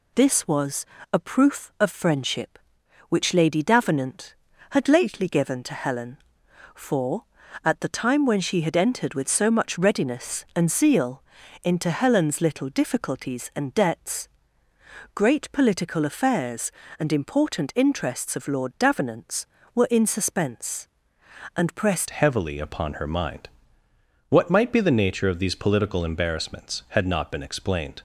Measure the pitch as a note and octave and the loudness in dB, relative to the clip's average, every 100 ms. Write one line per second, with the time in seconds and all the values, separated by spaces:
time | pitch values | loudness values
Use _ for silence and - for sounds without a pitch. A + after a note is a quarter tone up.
0 | _ - C4+ - - D3 C#3+ - - - | _ 2 4 2 0 0 0 -6 -12 -20
1 | - F3 - - C#4 - - _ G#3 - | -2 -2 0 4 4 2 -16 _ -2 2
2 | F3 C#3+ B2 - - - _ _ _ _ | 0 0 -2 -6 -8 -14 _ _ _ _
3 | _ E3 - F3+ D#3+ D3+ D3+ A#3 G#3+ D3 | _ 0 2 4 4 2 4 4 4 0
4 | C3 - - _ _ _ - C#4 - A#3 | -2 -10 -20 _ _ _ -2 0 4 4
5 | A#3 - F#3 D3 C3+ B2+ B2 B2+ C#3+ A#2+ | 4 -2 0 0 0 -4 -8 -6 -4 -4
6 | A#2+ C#3 _ _ _ _ - - - C#3+ | -8 -16 _ _ _ _ -20 -20 -4 -2
7 | B2+ G3 _ _ - - D#3+ D#3 F3 - | -2 -4 _ _ -20 -4 -2 0 -4 -2
8 | A3+ C#4+ C4+ G#3 F3 F3+ D#3+ E3+ G#3 B3+ | 0 2 2 0 0 -2 0 2 2 0
9 | D3 - C3+ - G#3 A3+ - - F#3+ A3 | -4 -4 -2 0 2 2 0 0 0 2
10 | C#3 A#2+ - - - - E3+ - D4+ A#3 | -4 -6 -8 -12 -6 0 0 4 4 4
11 | B2 C3+ _ - - - F3 F3 F3 D3+ | 0 -8 _ -20 -20 -6 -2 0 -2 0
12 | B3+ A3+ D#3 - E3 - C3+ - D4 B3 | 4 4 2 0 -2 -2 -6 -2 0 -2
13 | - C3 - B2 - - C#3 A3 F#3 - | -4 -8 -6 -8 -8 -8 -4 2 2 0
14 | - - - _ _ _ _ _ - - | -8 -10 -12 _ _ _ _ _ -20 -20
15 | - - G#3 D4 - - B3+ F#3 F3 E3 | -16 0 2 2 -2 0 2 2 -2 -2
16 | D3 - C4 A3 B2 A#2 - - - - | -4 0 0 0 -2 -6 -10 -10 -20 -6
17 | D#3 D3+ C#3 C#4 D4+ - C#3+ A#3+ C#4 - | -2 0 0 0 0 -2 -4 2 2 2
18 | C3 - - C#3 - C#3 C3 _ F#3 - | -6 -6 -8 -8 -4 -4 -4 _ 0 0
19 | C3 A2+ - - - _ _ A#3 A#3+ A#3 | -4 -8 -10 -10 -10 _ _ -2 2 2
20 | A3 - - - C#3+ A2+ - - - _ | 2 0 -4 -2 -4 -4 -10 -10 -14 _
21 | _ _ _ - - - E3+ - G#3+ F3 | _ _ _ -20 -10 -2 -2 0 -2 0
22 | - - D3+ A#2 D#2+ D2 D2 - D#2 - | -6 0 2 2 -4 -6 -8 -4 -6 -4
23 | D2 E2+ D#2 - - _ _ _ _ _ | -4 -2 -4 -8 -20 _ _ _ _ _
24 | _ _ _ D3+ - F#3+ B3 A#3 F#3+ A#2 | _ _ _ 4 6 2 4 2 2 2
25 | F#2+ - G2 F2 F#2+ - G#2 G#2 G2+ F2+ | 2 0 -2 0 -4 -2 0 0 0 -2
26 | E2 D#2+ E2+ D#2+ - - - - _ A2 | -4 -2 -2 -4 -8 -12 -12 -12 _ -2
27 | F2+ E2+ C#2+ D2+ C#2 - - F2+ C#2 - | 0 -2 -4 -8 -10 -8 -4 -4 -4 -12